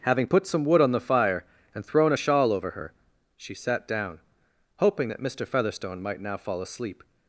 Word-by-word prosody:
Having 125 -1 +2
put 190 +8 +3
some 170 -6 0
wood 165 +2 +6
on 135 -4 +5
the 120 - +1
fire 95 -10 +2 0.3
and 105 - -9
thrown 155 0 +4
a - - +3
shawl 140 -4 +3
over 95 - -3
her, - - -11 0.4
she - - -12
sat - - -3
down, 100 -7 -4 0.6
hoping 185 - +2
that 110 +3 -8
Mister 135 -1 -5
Featherstone 100 -6 -3
might 100 -1 -5
now 100 0 -6
fall 90 - -6
asleep. 95 +2 -9
125 Hz, 200 wpm, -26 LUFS, 100-145 Hz, 0.6 s, wood